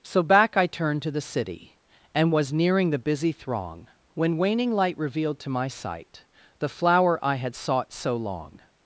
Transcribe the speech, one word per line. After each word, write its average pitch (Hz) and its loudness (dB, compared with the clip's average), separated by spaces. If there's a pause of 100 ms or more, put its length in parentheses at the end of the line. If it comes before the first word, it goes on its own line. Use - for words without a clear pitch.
So 185 0
back 196 4
I 180 2
turned 151 -2
to 156 -4
the 147 -4
city, - -6 (360)
And 165 4
was 151 2
nearing 180 2
the 147 0
busy 151 0
throng, 92 -6 (260)
When 165 0
waning 226 0
light 185 0
revealed 151 -2
to - -8
my 131 -2
sight - -10 (340)
The 147 -2
flower 175 4
I 139 0
had 123 -6
sought 131 -2
so 127 -4
long. 95 -8 (240)